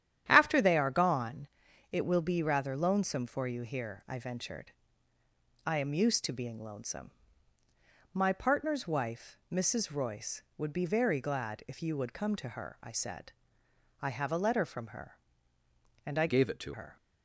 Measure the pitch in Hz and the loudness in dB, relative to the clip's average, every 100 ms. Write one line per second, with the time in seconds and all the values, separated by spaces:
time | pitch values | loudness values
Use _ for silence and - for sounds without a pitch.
0 | _ _ - - 294 302 190 160 135 131 | _ _ 6 8 8 6 6 6 4 4
1 | 180 143 117 131 143 _ _ - _ 180 | 4 2 -2 -8 -14 _ _ -20 _ -2
2 | 170 175 160 175 156 143 135 135 175 202 | 2 2 2 0 2 0 0 0 2 2
3 | 185 139 123 - 127 120 117 135 113 101 | 2 -2 -2 -2 -4 -4 -4 -4 -6 -10
4 | - 127 123 123 - 80 - _ _ _ | -8 -6 -6 -8 -8 -10 -12 _ _ _
5 | _ _ _ _ _ _ - 160 139 147 | _ _ _ _ _ _ -2 -2 0 2
6 | 226 - - 123 120 110 110 104 - 69 | 4 2 -2 -4 -6 -8 -10 -10 -10 -10
7 | - _ _ _ _ _ _ _ _ _ | -12 _ _ _ _ _ _ _ _ _
8 | _ 185 190 190 254 285 311 294 175 151 | _ 0 2 2 2 2 2 -2 0 -2
9 | 117 117 - - _ 175 185 240 - 143 | -2 -6 -14 -20 _ 0 2 0 -2 -2
10 | 123 107 - - _ - 151 170 175 214 | -4 -4 -8 -10 _ -6 -4 -2 0 2
11 | 247 147 147 139 113 107 - - 160 147 | 2 0 0 -2 -4 -8 -12 -6 -4 -2
12 | 123 - 214 208 127 120 78 - 117 117 | -4 -2 -2 -2 -4 -8 -10 -10 -8 -6
13 | 110 85 - _ _ _ _ _ _ _ | -4 -8 -14 _ _ _ _ _ _ _
14 | 139 123 139 165 208 247 165 - 113 - | -6 -2 -2 0 2 2 0 -4 -10 -12
15 | - - _ _ _ _ _ _ _ _ | -14 -18 _ _ _ _ _ _ _ _
16 | - 147 165 120 120 - - - 73 - | -4 0 4 4 4 0 -8 -10 -14 -18
17 | _ _ | _ _